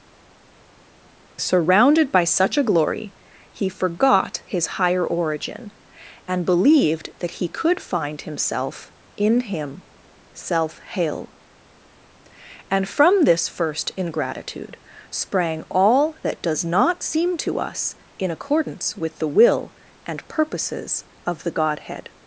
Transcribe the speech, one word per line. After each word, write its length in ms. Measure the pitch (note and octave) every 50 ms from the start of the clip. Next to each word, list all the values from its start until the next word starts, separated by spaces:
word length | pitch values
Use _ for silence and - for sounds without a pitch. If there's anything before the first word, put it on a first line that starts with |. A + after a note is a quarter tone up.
| _ - - _ - - - - - - - - - - - - - - - - _ - - - - - - -
Surrounded 720 | - - - F3+ D#3+ E3+ F#3 G3+ A#3 C#4 D4+ D#4+ D#4 C4
by 120 | - F3+ E3+
such 340 | - - - F#3 G#3+ -
a 60 | D4 C4+
glory, 500 | A3 F3+ E3 D#3 F2 F#2+ - - G3+ - - - - - - - -
he 160 | - - G3+ F#3
forgot 720 | - - F#3 F3 E3+ F3 C4 C4+ A3 F#3+ - F#3+ - - -
his 320 | - - F3 E3 - -
higher 280 | - F#3 F3 F3+ F3+ F3
origin, 680 | - - E3+ E3+ D#3 D3+ D3+ - - - - - G#3 - - _ - - - - - - - -
and 180 | - F#3 F3+ E3+
believed 640 | D#3+ F3+ E3+ G3+ C#4 D#4+ D4 G3 D3+ D#3+ D#3 - - - _
that 120 | - E3+
he 160 | - - F3+
could 320 | E3 - - - D#4+ F4+ F4
find 420 | - - - E3+ D3+ C#3+ D3+ D3
himself 680 | - E3 D3+ C#3+ - - - B2 C3 C3+ - - - - - _ - - _
in 240 | - G#3 G#3 A3+ B3
him 440 | B3 G#3+ F#3+ D#3 D3 C#3 C#3 F3 - - - - _ - _ - _ _ -
self; 460 | - - - F3 E3 D#3+ D#3 - - - -
hail 420 | - G3 E3+ D#3 - - - - - _ _ _ _ _ _ _ - _ _ _ _ _ - _ _ _ _ - - - - - - - - -
and 180 | G3 G3 F#3+
from 360 | - - - D4 E4+ G4+ G4 D#4
this 240 | G3 E3 E3+ -
first 440 | - - - E3+ D#3 D3 - - - -
ingratitude 840 | - F3+ E3+ D3 D#3+ C#3 B2+ - G2+ - - - - - - - - - - - - - -
sprang 540 | - - - - - F#3 F3 E3 D#3+ D#3+ - -
all 460 | - F#3 F#3+ G#3 A#3+ C4+ D4 D#4+ D4+ -
that 200 | - E3+ - -
does 220 | - F3 D#3 D3+ F#3
not 380 | E3+ E3 F#3+ A#3+ E4 F4 -
seem 360 | - - - D#4 E4+ F4+ F4+
to 200 | - - - -
us 380 | - B2 - - - - - - - - _ _
in 120 | - F#3+ F3
accordance 640 | E3 - - - C#4+ D#4+ C#4+ D#3 C3+ F3+ - - -
with 220 | G#3 D#3+ D#3+ -
the 100 | - D#3+
will 460 | D3+ C#3+ F#3+ A#3+ G#3+ D3+ A#2+ - - - - - - - - _
and 220 | - D#3+ D#3 -
purposes 760 | - - - D#4 D#4 - D#3+ - - C#3+ D3+ F3+ G3 - - - - - - -
of 180 | - F3 D3+ -
the 80 | E3+
Godhead. 580 | D#3 - D#3 D#3 D3+ - - - D3+ - - - - - -